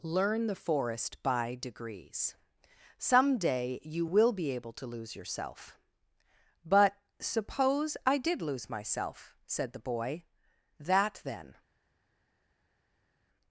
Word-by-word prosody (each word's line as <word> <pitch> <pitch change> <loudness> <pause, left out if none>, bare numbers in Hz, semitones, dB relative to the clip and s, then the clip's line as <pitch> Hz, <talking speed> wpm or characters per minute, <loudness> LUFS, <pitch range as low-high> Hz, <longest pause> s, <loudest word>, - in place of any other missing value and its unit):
Learn 200 +7 +1
the 205 - -1
forest 120 -10 -2
by 125 -2 0
degrees. 115 -6 -5 0.6
Some 260 +1 +6
day 130 - 0
you 160 +2 -2
will 210 +8 +6
be 175 -9 -2
able 120 -3 -5
to 130 - -9
lose 115 -1 -8
yourself." - - -8 0.9
"But 200 +3 +6 0.2
suppose 270 +7 +1
I 270 +2 +5
did 330 +6 -1
lose 135 -9 -4
myself," 105 -1 -4
said - - -2
the - - -10
boy; 125 +7 -4 0.5
"that 190 +6 +2
then?" 80 - -9
160 Hz, 110 wpm, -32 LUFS, -, 0.9 s, Some